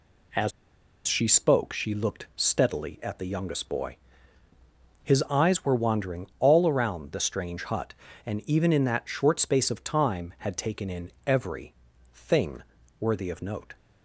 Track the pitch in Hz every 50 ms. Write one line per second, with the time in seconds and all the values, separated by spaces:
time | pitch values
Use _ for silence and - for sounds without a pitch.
0 | _ _ _ _ _ _ - 98 107 104 - _ _ _ _ _ _ _ _ _
1 | _ - - - 120 110 - - - - 143 - - - - - - 110 104 104
2 | 104 104 - - - - _ - - - - - 135 110 - 76 76 76 76 -
3 | - 113 - - 95 92 95 92 98 87 76 - - _ 76 67 67 64 - _
4 | _ _ - - - _ _ - _ _ _ _ - _ _ _ - _ _ _
5 | - - 139 135 135 - 143 139 156 180 190 - - 139 131 117 113 113 110 110
6 | 95 95 85 87 95 - _ _ - 139 151 170 180 165 143 131 120 110 92 82
7 | 73 71 87 92 - - - 98 90 87 87 85 - - 117 92 - - - _
8 | - - - - _ 117 104 104 - - 151 156 165 170 160 143 135 127 117 120
9 | - - - - - 147 165 - - - 143 135 123 - 113 - _ - - 156
10 | 151 123 98 87 87 87 - _ - 104 87 - - 110 107 - 104 95 90 90
11 | 87 85 _ _ _ 135 135 131 - 95 73 64 64 - _ _ - _ _ _
12 | - - _ - - - 170 151 98 76 65 - - _ _ _ - _ _ _
13 | - 113 110 104 101 90 85 - 95 98 107 - - _ - _ _ _ _ _